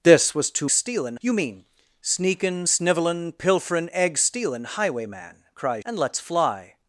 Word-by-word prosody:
This 170 -3 +8
was 150 -1 0
too 145 - -1
stealin. 130 - +1
"You 250 0 -1
mean, 115 - -3 0.4
sneakin', 185 -1 0
snivellin', 170 -1 +2
pilferin', 175 -2 0
egg 180 -5 0
stealin' 130 - +1
highwayman!" 120 - -6
cries - - -5
and - - -7
lets - - -1
fly. - - -2
170 Hz, 140 wpm, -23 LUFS, 145-185 Hz, 0.4 s, This